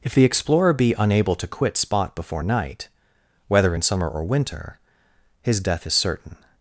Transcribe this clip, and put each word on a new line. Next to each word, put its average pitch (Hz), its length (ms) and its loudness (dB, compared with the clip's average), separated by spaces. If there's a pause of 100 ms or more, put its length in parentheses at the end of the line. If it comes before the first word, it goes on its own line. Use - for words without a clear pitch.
If - 120 -6
the 131 100 8
explorer 160 480 2
be 127 240 2
unable 104 380 2
to - 120 -8
quit - 300 -4
spot - 380 -2
before 82 280 -8
night, 90 460 -4 (600)
whether 98 280 4
in 85 80 -2
summer 92 260 -2
or 78 160 -6
winter, - 560 -4 (640)
his 110 180 0
death 92 280 -4
is 76 60 -4
certain. - 420 -4 (260)